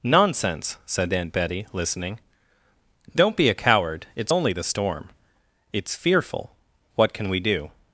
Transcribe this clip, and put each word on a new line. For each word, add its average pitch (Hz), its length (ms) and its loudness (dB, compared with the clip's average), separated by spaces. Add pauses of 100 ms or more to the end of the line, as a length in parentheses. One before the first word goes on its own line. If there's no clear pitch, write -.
"Nonsense!" 135 800 2
said 90 300 -2
Aunt 87 180 -2
Betty, 90 420 -2
listening. 92 460 -6 (920)
"Don't 202 240 4
be 143 120 4
a 101 60 2
coward! 87 600 2
It's 113 180 -2
only 156 240 0
the 87 120 -4
storm." 95 480 -4 (600)
"It's - 240 -4
fearful! - 640 -2 (380)
What 110 180 4
can 104 160 -6
we 95 100 0
do?" 90 320 -2 (240)